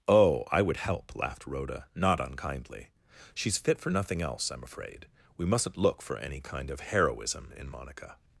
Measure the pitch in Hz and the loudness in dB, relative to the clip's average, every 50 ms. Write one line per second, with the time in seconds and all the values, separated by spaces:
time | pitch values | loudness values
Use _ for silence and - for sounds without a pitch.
0 | _ - 101 107 104 87 71 58 52 - 71 87 101 87 - - - - 90 85 | _ 8 8 10 10 8 6 2 0 0 2 2 4 2 0 -2 -2 -2 -2 -4
1 | - - - - 65 65 69 - - 67 67 67 67 65 64 - - _ _ 85 | -4 -12 -6 -6 -6 -6 -6 -10 -10 -8 -6 -6 -6 -6 -8 -10 -12 _ _ 2
2 | 92 95 90 82 65 67 65 67 - 78 69 67 - - - 50 - _ _ _ | 4 4 4 2 0 -6 -8 -8 -8 -6 -6 -8 -10 -12 -14 -16 -16 _ _ _
3 | _ _ - - - - _ - - 113 101 - - 151 160 - - 104 92 98 | _ _ -20 -20 -20 -14 _ -4 -2 -2 -2 0 2 0 0 0 0 -2 0 0
4 | 98 - 90 85 85 71 60 - - - - 62 60 - - - 50 - - - | 0 -2 -2 -2 -2 -4 -4 -4 -6 -6 -6 -8 -12 -14 -12 -12 -12 -12 -14 -16
5 | - - _ _ - _ _ - 87 87 113 120 - 95 - 87 98 98 95 - | -20 -20 _ _ -20 _ _ -2 2 2 4 2 2 -2 0 4 4 4 4 2
6 | - - 64 50 64 71 69 67 - - - 67 67 67 67 - - - - 101 | -6 -6 -6 -6 -4 -8 -8 -8 -8 -8 -8 -8 -6 -6 -8 -8 -6 0 2 4
7 | 85 69 58 55 53 - - - - - - - - 67 65 62 64 65 67 - | 4 4 2 -2 -6 -6 -6 -6 -10 -16 -16 -14 -14 -12 -12 -12 -14 -14 -14 -16
8 | - - - _ _ _ _ _ | -16 -16 -18 _ _ _ _ _